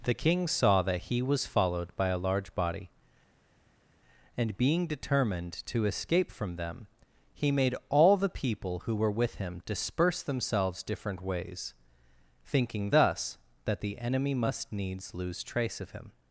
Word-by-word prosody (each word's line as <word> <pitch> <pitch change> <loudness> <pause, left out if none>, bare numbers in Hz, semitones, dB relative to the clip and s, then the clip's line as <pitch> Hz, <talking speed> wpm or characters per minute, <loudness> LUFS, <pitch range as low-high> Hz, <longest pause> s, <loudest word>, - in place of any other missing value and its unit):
The 120 - +2
King 175 +2 +2
saw 100 - +5
that 90 0 -2
he 120 +2 -1
was 140 +2 +1
followed 90 -2 0
by 95 - +1
a 90 0 +1
large 95 +1 -2
body, 90 +2 -2 1.5
and 110 -4 -1
being 160 - +2
determined 125 - -1
to 115 -3 0
escape 170 - +1
from 90 -5 -6
them, 85 -1 -7 0.5
he 145 -1 +1
made 130 -2 +3
all 165 +8 +8
the 195 0 +1
people 100 - -3
who 115 +2 -3
were 105 0 +2
with 120 +3 0
him 90 -3 -6
disperse 175 - +1
themselves 100 -9 -1
different 105 -3 -5
ways, 95 -2 -5 0.7
thinking 110 - 0
thus - - +4 0.3
that - - -1
the 100 -1 -4
enemy 130 +4 0
must 115 -2 -1
needs 95 -2 -6
lose 90 +1 -5
trace 120 -2 -2
of - - -9
him. - - -13
105 Hz, 155 wpm, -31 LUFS, 95-130 Hz, 1.5 s, all